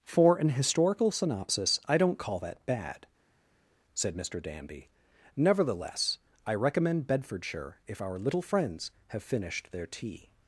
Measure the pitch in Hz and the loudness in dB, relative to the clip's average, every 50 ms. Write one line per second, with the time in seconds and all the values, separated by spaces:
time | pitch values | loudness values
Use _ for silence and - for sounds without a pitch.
0 | _ - - 175 165 170 175 - 151 156 131 131 135 - - 160 165 185 202 - | _ 2 6 8 8 8 8 6 4 2 2 2 0 2 4 4 4 4 4 2
1 | 233 220 - - 196 165 117 95 95 - - - 95 - - - - - 147 165 | 2 0 2 0 -2 -2 -2 -4 -2 -4 -2 -2 0 0 0 -2 0 0 4 4
2 | 185 180 - - - - 101 87 90 85 - - _ - 127 110 87 67 65 - | 4 4 2 -2 -4 -4 -4 -4 -6 -8 -10 -8 _ -4 -2 -2 -4 -8 -10 -12
3 | - _ _ _ _ _ _ _ _ _ _ _ _ _ _ _ _ _ _ - | -16 _ _ _ _ _ _ _ _ _ _ _ _ _ _ _ _ _ _ -4
4 | - 101 80 90 87 - - 87 76 80 76 76 71 71 73 69 - _ _ _ | -4 -2 -2 -4 -8 -6 -8 -8 -8 -8 -10 -10 -10 -12 -14 -16 -16 _ _ _
5 | _ _ _ _ - - _ 135 147 185 202 196 180 131 101 85 - - - - | _ _ _ _ -20 -12 _ 2 4 4 4 4 2 0 0 -4 -6 -8 -6 -4
6 | - - - - _ _ _ _ _ 110 110 101 117 143 - 175 165 165 170 165 | -4 -4 -4 -6 _ _ _ _ _ -4 -2 2 0 2 2 2 2 2 0 -2
7 | 139 135 135 135 131 - 107 87 - - - 80 69 71 - _ _ - 104 - | 0 0 0 0 0 -4 -8 -8 -6 -8 -8 -8 -10 -10 -14 _ _ -12 -8 -6
8 | 98 95 92 92 101 139 170 180 175 - - 202 165 104 80 - - - _ _ | -6 -6 -6 -2 -2 -2 -2 -2 -2 0 0 0 0 0 -4 -8 -12 -14 _ _
9 | _ _ - 107 - - 135 113 95 85 - - - - - 90 85 - - - | _ _ -8 -8 -4 -2 -2 -2 -2 -4 -8 -8 -10 -8 -8 -8 -8 -8 -10 -10
10 | - 110 87 - - _ _ _ _ | -10 -10 -10 -12 -18 _ _ _ _